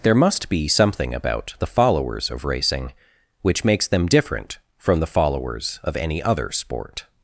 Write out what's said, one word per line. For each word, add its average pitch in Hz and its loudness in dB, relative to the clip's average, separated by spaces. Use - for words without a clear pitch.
There 110 6
must 170 2
be 78 0
something 73 2
about 62 -6
the - -2
followers 69 0
of 64 -8
racing 65 -4
which 90 0
makes 107 2
them 87 2
different - 0
from 85 2
the 80 0
followers 67 -2
of 78 -4
any 80 -4
other 76 -2
sport. - -8